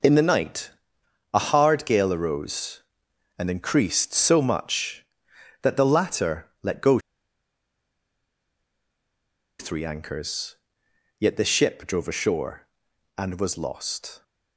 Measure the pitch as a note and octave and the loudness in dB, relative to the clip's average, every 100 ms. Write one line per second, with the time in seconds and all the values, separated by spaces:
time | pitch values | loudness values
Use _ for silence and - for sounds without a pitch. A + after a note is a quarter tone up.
0 | C#3 D3 D#3+ C3 D#2 - - _ _ _ | 6 4 4 0 -2 -10 -14 _ _ _
1 | _ _ _ G2+ - D3 D3+ D3+ - G#2+ | _ _ _ -2 2 4 4 2 2 2
2 | F#2+ F2 E2 D2 D2 - - - _ _ | 2 0 -2 -4 -6 -10 -10 -14 _ _
3 | _ _ _ - F2+ F2+ - D3 F#2+ - | _ _ _ -6 -4 -4 0 0 2 -2
4 | - - - E3 B2+ F#2 - - - - | 0 2 4 4 2 -2 -2 -6 -6 -12
5 | _ _ _ - - _ C3+ C3+ C3+ D3+ | _ _ _ -20 -20 _ 0 2 4 4
6 | F#3 - F2 D#2+ - _ G2+ - C#3 B2 | 0 -2 -2 -4 -10 _ -8 2 4 4
7 | - _ _ _ _ _ _ _ _ _ | 0 _ _ _ _ _ _ _ _ _
8 | _ _ _ _ _ _ _ _ _ _ | _ _ _ _ _ _ _ _ _ _
9 | _ _ _ _ _ - - D#2+ D#2+ D#2 | _ _ _ _ _ -18 -8 -6 -6 -8
10 | D#2+ D2+ D2+ - - - _ _ _ _ | -8 -8 -8 -8 -10 -16 _ _ _ _
11 | _ _ G#2+ - G2+ - C#3+ - - F2+ | _ _ 0 2 0 2 2 0 -6 -4
12 | E2 - A2 E2 C2 - _ _ _ _ | -4 -2 0 0 -4 -10 _ _ _ _
13 | _ - F#2+ F2+ F#2+ - C#2+ - - - | _ -8 -8 -2 -4 -2 -6 -6 -10 -10
14 | - - _ _ _ | -14 -20 _ _ _